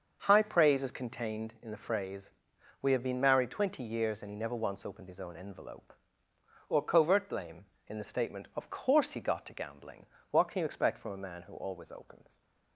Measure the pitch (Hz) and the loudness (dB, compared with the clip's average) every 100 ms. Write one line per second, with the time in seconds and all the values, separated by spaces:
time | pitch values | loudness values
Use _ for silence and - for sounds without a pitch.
0 | _ _ - 208 214 - 156 139 131 - | _ _ 6 6 6 6 6 6 0 -4
1 | 123 - 113 110 113 - 117 107 - 110 | -6 -4 -4 -2 -6 -8 -10 -10 -2 -2
2 | 95 98 - _ _ _ - _ 139 131 | -2 -8 -10 _ _ _ -20 _ 2 2
3 | 127 127 135 131 123 - 202 196 117 113 | 2 2 4 4 2 0 -2 -2 -4 0
4 | 110 107 101 104 113 120 107 98 104 - | 0 -2 -6 -4 -4 -2 -2 -2 -8 -10
5 | 92 92 90 82 98 85 64 57 _ - | -12 -10 -10 -8 -10 -10 -12 -12 _ -20
6 | _ _ _ _ _ - _ 156 143 175 | _ _ _ _ _ -20 _ 0 4 4
7 | 156 196 202 110 85 - 101 _ - 107 | 6 4 2 -6 -6 -12 -18 _ -8 -6
8 | 107 - 120 98 98 - - - - 311 | -4 -2 -2 -4 -8 -10 -8 -6 2 2
9 | - 120 101 85 - - 73 71 71 53 | 2 -4 -2 -2 -4 -10 -10 -10 -16 -16
10 | - _ _ 151 180 190 160 - 127 - | -20 _ _ 2 2 -2 -4 2 0 0
11 | 113 98 95 87 90 90 95 87 82 - | -8 -8 -8 -10 -12 -8 -8 -8 -10 -14
12 | - - - - _ _ _ | -14 -20 -20 -20 _ _ _